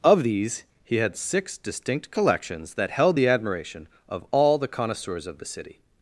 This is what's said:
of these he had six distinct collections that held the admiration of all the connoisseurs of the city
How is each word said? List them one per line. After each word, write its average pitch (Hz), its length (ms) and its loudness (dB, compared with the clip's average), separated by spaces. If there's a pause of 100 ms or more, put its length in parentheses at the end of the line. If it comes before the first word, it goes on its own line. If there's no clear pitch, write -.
of 170 200 8
these 107 400 -2 (200)
he 117 140 -2
had 110 180 0
six - 420 -4
distinct - 540 -6
collections 92 640 -2
that 101 180 -4
held 160 260 2
the 131 120 4
admiration 107 640 -2 (180)
of 95 240 -8
all 147 260 4
the 135 100 -4
connoisseurs 101 580 -6
of 76 140 -12
the - 60 -14
city - 360 -14 (200)